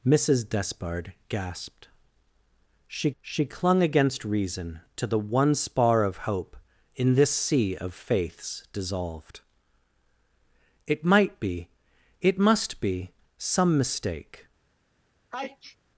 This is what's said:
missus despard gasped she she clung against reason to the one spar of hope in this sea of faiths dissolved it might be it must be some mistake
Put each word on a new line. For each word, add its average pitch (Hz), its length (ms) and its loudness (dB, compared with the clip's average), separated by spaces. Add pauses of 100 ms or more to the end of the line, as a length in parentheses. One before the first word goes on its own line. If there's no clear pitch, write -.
missus 135 400 4
despard 90 680 -6 (160)
gasped - 600 -8 (960)
she - 240 -2 (100)
she - 240 -4
clung 180 380 2
against 143 420 2
reason 92 560 -4 (160)
to 120 100 -4
the 110 120 0
one 127 360 2
spar 117 480 2
of 98 240 -4
hope 95 300 -4 (400)
in 127 180 2
this 139 160 4
sea 101 460 0
of 90 180 -8
faiths - 800 -4
dissolved 90 680 -8 (1500)
it 151 160 -2
might 196 340 4
be 87 300 -4 (520)
it 190 160 2
must 208 440 2
be 92 320 -4 (260)
some 175 400 2
mistake - 680 -4 (1500)